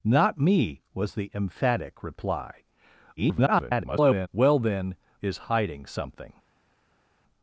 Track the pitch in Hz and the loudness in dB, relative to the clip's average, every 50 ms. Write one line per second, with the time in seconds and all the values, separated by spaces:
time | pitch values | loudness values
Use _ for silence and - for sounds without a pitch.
0 | - 104 120 147 180 214 - 151 135 175 208 185 117 82 69 - _ _ _ 92 | 2 4 4 4 4 2 2 2 2 4 4 4 2 0 -2 -10 _ _ _ -4
1 | 98 98 - 110 101 98 - 104 101 92 - - 135 123 120 104 78 73 _ - | -4 -2 -2 -6 -6 -4 -4 -4 -4 -4 -2 0 0 0 0 0 -4 -8 _ -10
2 | - 80 - - - 95 87 73 64 - - - _ _ _ _ _ _ _ _ | -12 -12 -10 -6 -4 -4 -4 -4 -6 -10 -16 -20 _ _ _ _ _ _ _ _
3 | _ - - 78 95 - 95 80 123 151 214 185 - 60 - 120 - - - - | _ -20 -6 -2 -2 0 2 2 2 2 2 0 0 0 -4 -4 -2 -2 0 4
4 | 151 139 110 95 92 - - 98 123 143 151 139 113 113 101 95 92 92 90 _ | 4 4 4 2 -2 -4 0 2 4 4 4 4 2 0 -2 -2 -4 -4 -6 _
5 | _ _ _ _ - 101 90 - - - 117 117 107 87 73 69 69 - - - | _ _ _ _ -6 -6 -6 -6 -4 -2 -2 0 0 -2 -6 -10 -14 -10 -8 -8
6 | 76 65 - - 67 - - _ _ _ _ _ _ _ _ _ _ _ _ _ | -8 -8 -10 -14 -16 -16 -16 _ _ _ _ _ _ _ _ _ _ _ _ _
7 | _ _ _ _ _ _ _ _ | _ _ _ _ _ _ _ _